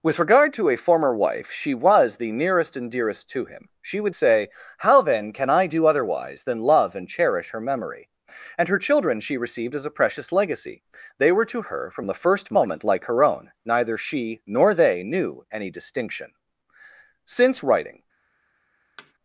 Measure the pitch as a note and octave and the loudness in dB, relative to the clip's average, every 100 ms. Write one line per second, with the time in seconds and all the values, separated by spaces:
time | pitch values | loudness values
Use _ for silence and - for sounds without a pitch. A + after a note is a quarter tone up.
0 | D#3+ D#3 D#3+ B3+ D4 C#4 F3 A#2+ - E3 | -2 0 4 6 6 2 0 2 2 4
1 | C#3+ A2+ E2+ A1 - - D3+ B2 D#3+ G#3 | 4 2 0 -2 -10 -8 -6 2 6 6
2 | B2 G#2 A#2 A2 F3 F3+ D#3 C3+ A#2+ B2 | 4 0 -6 -2 0 0 -2 -6 -8 -4
3 | A2+ G2+ - C3+ G#2+ - - _ - G3 | -4 -4 -8 -8 -8 -12 -20 _ -8 -4
4 | G#3 E3+ C3 A2 G2+ - - - G3+ C4+ | -4 0 4 4 2 -12 -20 -4 4 4
5 | D#3 A2+ G#2 G#2 C3+ D#3+ F#3+ D#3+ D#3 D3 | 4 -2 -2 -6 0 2 2 2 2 2
6 | A2 C#2+ B1+ C#2 - A#2 A#2 D3+ G2+ F#2+ | -2 -4 -8 -10 -6 -2 2 4 2 -4
7 | F2+ - D#3+ F#2 - A2+ A#2 C3 F#2+ - | -10 -2 0 0 -6 -10 -6 -6 -6 -12
8 | - _ _ - - - F3 F#3+ - D4 | -20 _ _ -20 -12 -4 0 0 2 0
9 | F3 A2 - C3+ A#2 - A#2 C#3+ C#3+ - | 2 -4 -4 -6 -6 -6 -6 -6 -10 -2
10 | A#2 - - F#3 G3+ B2+ - - _ - | -2 -2 -2 -2 -2 -6 -10 -16 _ -20
11 | - _ C#3+ F#3+ A3+ A#3+ F#3+ C#2 F2 - | -20 _ 2 4 0 -6 -8 -10 -10 -10
12 | G2+ F#2 F3 G3 - A2+ A#2 D#2+ G#2+ F#2+ | -8 -2 0 0 0 0 0 -2 0 -2
13 | - A#2 C#3+ E2+ - _ A2+ A#2+ A#2 A2 | 0 2 2 0 -12 _ -2 -2 0 -4
14 | - D3 A2+ A2 - A2+ F#3+ F3 C#3+ F2+ | -6 -6 -6 -10 -6 2 2 4 2 2
15 | F#2+ F3+ A#2 B1+ _ G#2+ F#2+ E2+ - - | -4 -4 -4 -8 _ -10 -10 -10 -10 -8
16 | G#2+ - - _ _ _ _ _ - - | -8 -12 -14 _ _ _ _ _ -20 -20
17 | _ _ - - B3 B3+ C#3 G2+ - - | _ _ -6 2 2 2 0 0 0 -16
18 | _ _ _ _ _ _ _ _ _ - | _ _ _ _ _ _ _ _ _ -20
19 | _ _ | _ _